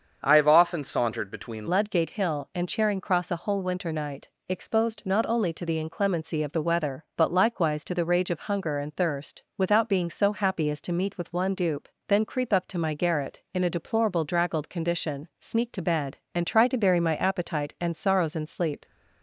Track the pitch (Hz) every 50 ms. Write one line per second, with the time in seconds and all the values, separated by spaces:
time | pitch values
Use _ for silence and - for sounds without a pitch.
0 | _ _ _ _ - 135 147 151 139 151 151 165 175 - - 156 135 - - 135
1 | 120 117 110 117 104 95 107 104 - - 113 110 107 156 175 196 214 208 - 175
2 | 165 - - - 196 175 151 143 139 _ _ 180 180 170 - - 220 214 202 190
3 | - - 185 175 170 - 180 165 - - 202 196 185 185 180 180 - 170 156 156
4 | 151 147 139 143 - _ _ _ _ - 185 - - - - 220 226 233 214 -
5 | _ 190 190 208 226 - 240 240 214 170 160 - 175 160 165 160 156 160 - -
6 | 202 196 185 160 160 - - 151 151 139 - 160 151 170 170 170 160 143 131 131
7 | _ _ _ - 165 - 170 180 202 233 _ - 175 156 151 151 - - 180 180
8 | 165 160 175 180 180 - 175 - - - 202 202 - 165 147 143 143 151 _ -
9 | 180 165 147 139 143 - - - _ _ _ - 185 185 208 214 226 - 196 185
10 | 175 170 - - 208 202 208 - 214 190 - - 151 151 147 - - - 175 170
11 | 190 196 - - 175 - - 175 185 196 190 - 180 170 147 143 _ - _ _
12 | _ - 202 208 220 - - 254 254 - 214 185 - - - 170 165 156 156 151
13 | - 175 170 147 139 - - - _ _ - 180 180 175 156 170 _ - - 226
14 | 226 208 170 170 156 - 180 175 175 175 - 156 151 _ - 175 165 175 175 -
15 | - 160 143 139 151 - _ _ - - - 226 240 - - - 160 175 170 156
16 | 143 139 - _ _ _ _ 175 165 - - 220 240 247 - 226 202 190 180 175
17 | 170 165 160 - 185 190 - - 175 - 185 151 147 147 - _ 175 170 165 -
18 | - 196 190 190 170 156 - 165 156 - - - 180 156 139 - - _ _ _
19 | _ _ _ _